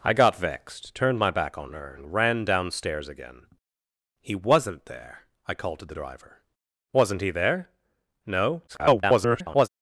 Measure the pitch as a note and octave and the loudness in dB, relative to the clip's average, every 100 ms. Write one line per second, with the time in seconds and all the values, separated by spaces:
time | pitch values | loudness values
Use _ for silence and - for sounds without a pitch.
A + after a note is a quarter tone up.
0 | - A2+ A#2 - F2 C2+ - - - - | 2 6 4 4 -4 -6 -14 -16 -16 -2
1 | C3 A#2+ G2+ F2 D2+ - C#2 D2+ C#2+ C#2 | 0 2 2 0 -4 -6 -12 -12 -14 -14
2 | C#2+ G2 A2+ A#2 G#2 F#2 F2+ - F#2 D2+ | -6 2 2 2 0 0 0 -4 -6 -6
3 | C#2+ C2+ B1 B1 _ _ _ _ _ _ | -8 -14 -16 -18 _ _ _ _ _ _
4 | _ _ - G2+ G2+ D#3 G#2+ D#2+ - A#1+ | _ _ -8 -6 4 4 4 -10 -14 -16
5 | A#1+ - _ _ - F2+ F#2 D#2 D2 D#2 | -14 -20 _ _ -10 -6 -6 -6 -10 -10
6 | C#2 C2 - - _ _ _ _ _ C3 | -10 -12 -20 -20 _ _ _ _ _ 2
7 | G#2 G2 G2 E2+ F#2+ F#3 F3 _ _ _ | 4 2 -2 0 0 0 -6 _ _ _
8 | _ _ - F#2 G#2+ E3 _ - - - | _ _ -6 -2 0 -2 _ 0 2 4
9 | G2 A#2 A#2+ A#2+ F3+ C#3 B2+ _ | 4 4 4 0 0 2 2 _